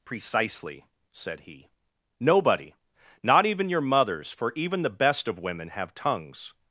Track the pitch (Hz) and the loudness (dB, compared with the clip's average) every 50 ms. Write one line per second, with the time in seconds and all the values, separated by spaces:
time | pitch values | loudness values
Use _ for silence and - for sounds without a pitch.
0 | _ - 127 107 - - - 110 113 104 - - - 80 69 - _ _ _ _ | _ -10 -12 -10 -8 -2 0 0 0 0 -4 -10 -12 -12 -12 -14 _ _ _ _
1 | _ _ _ - - - 82 78 - - 78 67 - _ _ _ _ _ _ _ | _ _ _ -12 -10 -10 -10 -10 -14 -20 -20 -20 -20 _ _ _ _ _ _ _
2 | _ _ _ _ 120 147 180 196 165 131 98 80 71 76 _ _ _ _ _ _ | _ _ _ _ 2 4 4 6 6 4 2 2 -2 -14 _ _ _ _ _ _
3 | _ - - _ - 110 135 170 202 214 208 185 196 185 180 165 143 131 135 139 | _ -20 -20 _ 2 6 6 6 6 4 0 -2 -2 -2 0 -2 0 2 4 4
4 | 131 104 87 76 73 - - - 120 117 - 151 165 175 190 185 160 123 98 98 | 4 2 0 -6 -8 -14 -8 -4 -4 -4 -2 -4 -4 -4 -2 -2 -2 -4 0 4
5 | 135 143 143 - - 117 95 87 85 92 87 82 82 82 - 101 92 85 _ - | 4 4 4 2 -4 -6 -6 -4 -6 -6 -6 -6 -10 -10 -8 -8 -8 -8 _ -4
6 | - 143 123 92 80 69 67 - - - _ _ _ _ | -2 -2 -2 -2 -6 -12 -18 -18 -20 -20 _ _ _ _